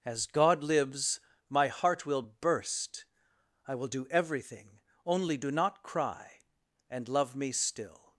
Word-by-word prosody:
As 115 Hz, -4 st, -2 dB
God 155 Hz, -, +5 dB
lives, 140 Hz, -2 st, +2 dB, 0.3 s
my 145 Hz, 0 st, +5 dB
heart 175 Hz, +7 st, +1 dB
will 140 Hz, -2 st, 0 dB
burst! 120 Hz, +9 st, -2 dB, 0.6 s
I 135 Hz, -, -5 dB
will 130 Hz, +1 st, -4 dB
do 130 Hz, -1 st, -5 dB
everything; 125 Hz, -, -2 dB, 0.3 s
only 175 Hz, -3 st, +1 dB
do 140 Hz, +1 st, -4 dB
not 195 Hz, +6 st, +1 dB
cry, -, -, -5 dB, 0.5 s
and 125 Hz, -2 st, -7 dB
love 135 Hz, -1 st, +1 dB
me 135 Hz, -1 st, -3 dB
still." -, -, -1 dB
140 Hz, 140 wpm, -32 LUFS, 125-160 Hz, 0.6 s, God